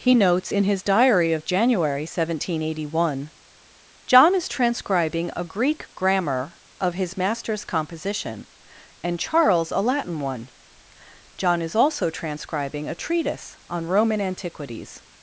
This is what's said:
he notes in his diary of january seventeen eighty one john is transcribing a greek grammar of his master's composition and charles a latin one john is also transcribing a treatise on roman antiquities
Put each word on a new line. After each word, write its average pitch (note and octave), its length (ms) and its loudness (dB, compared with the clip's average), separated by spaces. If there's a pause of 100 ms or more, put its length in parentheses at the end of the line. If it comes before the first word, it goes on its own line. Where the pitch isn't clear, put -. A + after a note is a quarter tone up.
he B3+ 140 4
notes F#3 360 2
in G3+ 140 2
his F#3+ 180 2
diary G3+ 520 4
of D#3 100 -2
january F3 600 0
seventeen E3 560 -2
eighty D#3 420 -2
one D3 280 -2 (760)
john C#4+ 260 8
is F#4 140 0
transcribing F3 880 0
a F3+ 80 -4
greek B3+ 500 -2
grammar E3+ 640 0 (220)
of F3+ 140 0
his F3+ 240 -4
master's G#3 480 -2
composition D#3 840 -6 (560)
and F3 160 -2
charles G3+ 520 2
a G3 100 0
latin G#3+ 400 -2
one C3+ 300 -6 (840)
john F3 260 0
is E3 140 -4
also A#3 340 2
transcribing D3 760 -6
a C#3+ 80 -6
treatise C#4 640 -4 (120)
on E3+ 180 -4
roman G#3 340 2
antiquities D#3 800 -8 (200)